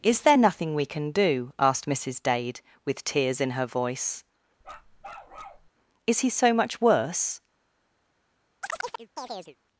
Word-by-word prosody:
"Is 225 +3 +3
there 295 -2 +7
nothing 180 - +3
we 145 -1 -1
can 150 0 -6
do?" 140 -10 +1
asked 135 -1 +2
Missus 130 -2 -4
Dade, 120 -2 -2 0.2
with 140 - -4
tears 130 -3 0
in 135 -2 -1
her 130 0 -3
voice. 125 +2 -4 1.8
"Is 230 - +3
he 260 -2 +1
so 240 +1 +4
much 230 0 0
worse?" 230 -2 +2
140 Hz, 115 wpm, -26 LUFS, 130-215 Hz, 1.8 s, there